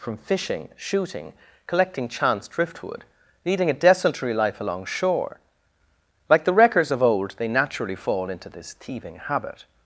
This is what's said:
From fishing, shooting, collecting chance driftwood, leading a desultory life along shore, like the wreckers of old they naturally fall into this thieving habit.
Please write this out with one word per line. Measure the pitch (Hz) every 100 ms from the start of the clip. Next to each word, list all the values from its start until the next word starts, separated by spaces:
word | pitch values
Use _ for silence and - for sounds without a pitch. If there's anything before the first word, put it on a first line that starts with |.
From | - 107
fishing, | - 190 - 87 -
shooting, | - - 196 180 - 78 - - _ -
collecting | 175 185 - 120
chance | - 135 104 -
driftwood, | - 170 - - - - _ _ _
leading | 175 190 175
a |
desultory | 135 175 185 175 - 127
life | 110 107 -
along | 104 90
shore, | 95 - 185 165 - - _ _ _ _ _ _ _ _ _
like | 160
the | 185
wreckers | 185 233 180 151
of | 131
old | 123 104 98 -
they | 117
naturally | 123 143 - 104
fall | 95 - 98 92
into | 90 90
this | 87 -
thieving | - - 123 90 82
habit. | - 143 - - - _